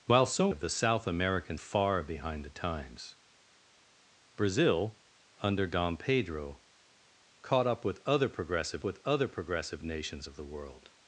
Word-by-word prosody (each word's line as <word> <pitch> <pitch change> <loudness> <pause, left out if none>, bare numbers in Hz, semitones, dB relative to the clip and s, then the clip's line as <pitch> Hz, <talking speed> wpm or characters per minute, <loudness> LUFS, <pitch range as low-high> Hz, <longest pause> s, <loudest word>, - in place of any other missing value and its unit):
While 125 +2 +8
so 185 +10 +3
of 195 - -1
the - - -2
South 115 -1 +2
American 95 0 0
Far 100 -3 +1
behind 80 -1 -7
the 75 - -13
times, 70 -7 -7 1.2
Brazil, 105 +1 +3 0.5
under 100 -1 +2
Dom 85 -2 0
Pedro, 80 - -1 0.8
caught 130 -2 +3
up 120 -2 0
with 100 +5 -4
other 140 -2 +5
progressive - - -3
with - - -5
other - - +3
progressive - - -5
Nations 80 -2 -6
of 70 -2 -12
the 75 - -11
World. 70 -2 -13
90 Hz, 140 wpm, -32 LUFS, 75-115 Hz, 1.2 s, While